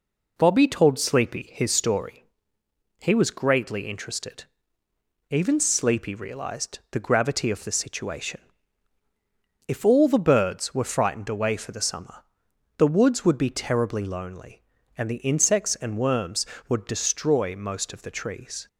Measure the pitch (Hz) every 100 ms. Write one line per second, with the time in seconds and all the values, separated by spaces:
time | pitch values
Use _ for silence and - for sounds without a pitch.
0 | _ _ _ _ 165 202 277 - 156 131
1 | - 135 113 - - - 120 - 117 98
2 | - - _ _ _ _ _ _ _ _
3 | - 226 165 - 135 135 110 104 101 104
4 | - - - - - _ _ _ _ _
5 | _ _ _ 143 190 294 - - 120 117
6 | - 101 - 131 135 123 - - _ 117
7 | 104 117 120 - 123 98 - - - -
8 | 101 80 - - _ _ _ _ _ _
9 | _ _ _ _ _ _ - 139 208 262
10 | 302 247 160 127 95 92 - 131 120 -
11 | 104 76 101 107 110 107 - 101 - 90
12 | 90 - _ _ _ _ _ - 151 165
13 | 262 240 185 139 131 - - 120 117 110
14 | 98 90 92 92 - - _ _ _ -
15 | 113 120 135 151 - 208 - - 120 107
16 | 131 123 87 107 - - _ 120 - 110
17 | - - 151 143 95 98 101 95 - 98
18 | - - 113 95 127 - -